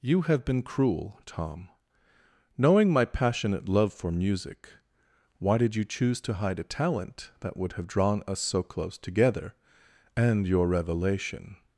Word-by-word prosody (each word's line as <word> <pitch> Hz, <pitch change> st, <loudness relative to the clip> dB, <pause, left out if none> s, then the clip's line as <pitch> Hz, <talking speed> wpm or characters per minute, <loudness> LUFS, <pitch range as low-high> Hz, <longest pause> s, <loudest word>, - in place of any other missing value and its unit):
"You 170 Hz, +8 st, +3 dB
have 155 Hz, -6 st, +2 dB
been 130 Hz, -2 st, -1 dB
cruel, 125 Hz, -5 st, -1 dB
Tom! 85 Hz, +2 st, -9 dB, 0.9 s
Knowing 185 Hz, +9 st, +7 dB
my 125 Hz, -6 st, +5 dB
passionate 115 Hz, -6 st, -1 dB
love 105 Hz, +1 st, +3 dB
for 90 Hz, -, -6 dB
music, 90 Hz, +2 st, -3 dB, 0.6 s
why 100 Hz, +4 st, +2 dB
did 115 Hz, -2 st, +2 dB
you 110 Hz, -1 st, -1 dB
choose 125 Hz, +3 st, -1 dB
to 115 Hz, -, -4 dB
hide 95 Hz, -2 st, -3 dB
a -, -, -5 dB
talent -, -, -4 dB
that -, -, -8 dB
would 90 Hz, -1 st, -5 dB
have 85 Hz, -, -7 dB
drawn 100 Hz, +3 st, +1 dB
us 95 Hz, -1 st, -5 dB
so 95 Hz, -1 st, 0 dB
close 90 Hz, -, -8 dB
together? -, -, +1 dB, 0.6 s
And 115 Hz, -4 st, +3 dB
your 90 Hz, -1 st, +3 dB
revelation! 90 Hz, +2 st, -2 dB
100 Hz, 155 wpm, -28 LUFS, 95-120 Hz, 0.9 s, Knowing